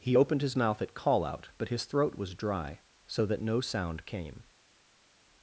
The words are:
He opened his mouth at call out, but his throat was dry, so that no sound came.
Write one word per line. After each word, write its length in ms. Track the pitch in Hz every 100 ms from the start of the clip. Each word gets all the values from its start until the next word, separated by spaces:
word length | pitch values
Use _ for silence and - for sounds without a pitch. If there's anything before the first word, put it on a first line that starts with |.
He 140 | 127
opened 280 | 123 139 147
his 120 | 139
mouth 260 | 127 117 107
at 140 | -
call 300 | - 151 117
out, 240 | 73 71 - _
but 100 | 113
his 140 | 120
throat 320 | - 143 147
was 180 | - 95
dry, 500 | 90 107 95 73 - _ _
so 220 | - - 104
that 140 | 107
no 180 | 110 117
sound 460 | 123 107 87 80
came. 400 | - 101 76 - - _ _ _ _ _ _ _ _ _